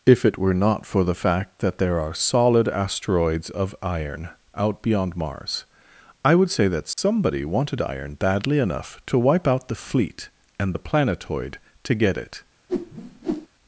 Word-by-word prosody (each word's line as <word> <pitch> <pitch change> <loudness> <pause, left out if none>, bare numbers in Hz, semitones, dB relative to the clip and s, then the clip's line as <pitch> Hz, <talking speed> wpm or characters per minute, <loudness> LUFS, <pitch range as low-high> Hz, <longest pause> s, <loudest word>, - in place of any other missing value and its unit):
"If 125 -1 +7
it 110 - +3
were 95 0 +2
not 105 +3 +2
for 95 - +2
the 90 0 -1
fact 90 +1 -1
that 90 -2 -1
there 90 -3 +1
are 80 +1 -4
solid 120 +1 +5
asteroids 85 -4 0
of 95 0 -3
iron 80 -3 -5 0.3
out 105 0 -1
beyond 95 -6 0
Mars, 80 -5 -5 0.6
I 150 - +8
would 185 +2 +6
say 110 - +3
that 80 -4 -3
somebody 195 - 0
wanted 130 - -1
iron 70 +2 -7
badly 100 - +1
enough 135 - -2
to 130 - +2
wipe 145 +7 +4
out 130 -1 +2
the 115 - -4
fleet - - -3 0.3
and 95 -2 -1
the 85 - -4
planetoid 150 -2 -1 0.2
to - - 0
get - - +2
it. - - -10
95 Hz, 160 wpm, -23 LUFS, 85-125 Hz, 0.6 s, I